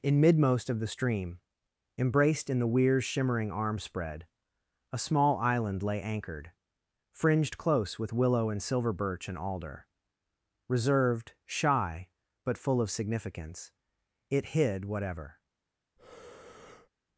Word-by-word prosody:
In 140 +1 +4
midmost 145 -6 +5
of 115 - -2
the 110 - -3
stream, 100 -8 -3 0.5
embraced 145 +4 +3
in 135 - +1
the 120 - +1
weir's 130 +1 +4
shimmering 120 -6 0
arm 110 +1 -2
spread, 85 -4 -8 0.7
a 130 - -5
small 145 +3 +3
island 115 -5 0
lay 105 0 -2
anchored, 90 -7 -7 0.6
fringed 155 -3 +2
close 130 - 0
with 110 0 -5
willow 120 -2 +3
and 100 -2 -4
silver 120 -4 0
birch 95 -1 -4
and 95 -3 -7
alder. 85 -5 -8 0.8
Reserved, 125 -2 +2
shy, 85 +2 0 0.4
but - - -1
full 130 -3 0
of 110 -4 0
significance, 95 -7 -6 0.6
it 140 0 0
hid 105 -11 +1
whatever 95 -8 -7
115 Hz, 120 wpm, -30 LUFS, 95-130 Hz, 0.8 s, midmost